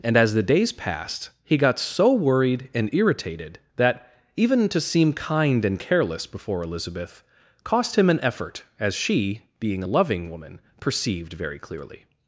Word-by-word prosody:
And 115 Hz, 0 st, +3 dB
as 115 Hz, -2 st, +6 dB
the 110 Hz, 0 st, +2 dB
days 200 Hz, -, +3 dB
passed, -, -, -7 dB
he 155 Hz, -, +2 dB
got 140 Hz, -3 st, +3 dB
so 255 Hz, -, +3 dB
worried 130 Hz, -, +2 dB
and 110 Hz, -3 st, -2 dB
irritated 80 Hz, 0 st, -1 dB, 0.2 s
that 125 Hz, 0 st, +1 dB, 0.2 s
even 235 Hz, -1 st, +3 dB
to 175 Hz, -4 st, 0 dB
seem 165 Hz, -1 st, +3 dB
kind 150 Hz, -7 st, +1 dB
and 95 Hz, -2 st, -1 dB
careless -, -, 0 dB
before 95 Hz, -4 st, -6 dB
Elizabeth 85 Hz, +1 st, -8 dB, 0.4 s
cost 235 Hz, 0 st, 0 dB
him 195 Hz, -3 st, +6 dB
an 165 Hz, -2 st, +3 dB
effort 125 Hz, -2 st, -4 dB, 0.2 s
as -, -, -1 dB
she, 100 Hz, +3 st, -1 dB, 0.2 s
being 100 Hz, -4 st, -3 dB
a -, -, -5 dB
loving 90 Hz, -, 0 dB
woman, 80 Hz, -1 st, -16 dB, 0.2 s
perceived 85 Hz, -3 st, -3 dB
very -, -, -8 dB
clearly. -, -, -14 dB
125 Hz, 160 wpm, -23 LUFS, -, 0.4 s, as